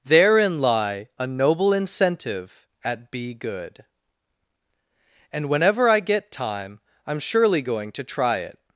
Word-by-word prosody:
Therein 190 +4 +6
lie 110 -4 0
a 130 - -3
noble 160 +10 +2
incentive 180 - -2 0.2
at 120 0 -6
be 120 -1 -8
good, 115 - -10 1.5
and 150 -1 -5
whenever 200 +12 +4
I 220 -1 +6
get 210 0 -2
time 105 -5 -7 0.3
I'm 150 0 -5
surely 210 0 +3
going 110 -5 -5
to - - -7
try - - -1
it." - - -10
145 Hz, 130 wpm, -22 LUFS, 120-195 Hz, 1.5 s, Therein